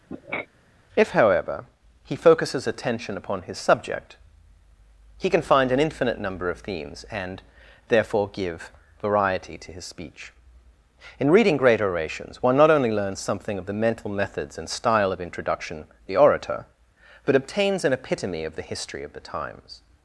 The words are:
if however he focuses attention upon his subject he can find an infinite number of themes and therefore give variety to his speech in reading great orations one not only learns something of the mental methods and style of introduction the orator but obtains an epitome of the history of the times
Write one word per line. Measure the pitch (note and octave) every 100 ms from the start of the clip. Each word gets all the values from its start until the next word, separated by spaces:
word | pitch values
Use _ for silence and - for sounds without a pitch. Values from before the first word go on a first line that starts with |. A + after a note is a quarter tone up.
| _ - - - - _ _ _ _ -
if | G#3+
however | F3 A2+ E2+ D2+ C#2+ B2+ _ _ _
he | - C#3+
focuses | E3+ D#3+ D#3+ C#3 A#2+
attention | - C3+ A2+ - F#2+
upon | - G2
his | F2+ G2
subject | - E3 - - - - - _ _ _ _ _ _ _ - -
he | F#3+
can | F#3
find | - C#3 C3
an | B2+
infinite | D#3 - B2+ -
number | G2+ F#2 F2+
of | F2
themes | - F2+ C#2+ D#2+ -
and | G#2+ F#2 G2 - - - - _
therefore | A#2 G#2+ G#2+ G2+
give | G#2 F#2 D#2+ - - _ _
variety | G#2 G2+ G2 F#2 - E2
to | -
his | F2
speech | - - D2+ - - _ - - _ _ _ _ - -
in | C#3
reading | F#3+ G#3 C#3+
great | B2+ G#2+
orations | G2+ F2 D#2 - - -
one | B2+ C3
not | D#3
only | D3+ A#2+
learns | G#2+ G2 F#2+
something | - G#2 - G2
of | F#2
the |
mental | G#2 A2+ A2+ G#2+
methods | G2+ G2 - D2 -
and | E2
style | - A#2 A2 G2
of | F2+
introduction | F2 - E2+ D#2+ - D#2 D2+ _ -
the | F#2+
orator | C#3+ E2 - - - _ _ _ - -
but | -
obtains | C3 C3 - G3 F#3+
an | D#3
epitome | B2+ - F3+ G2+ E2
of | D#2+ D#2
the | -
history | E2+ - C#2+
of | D2
the | -
times | - E2 C2+ - - - _ _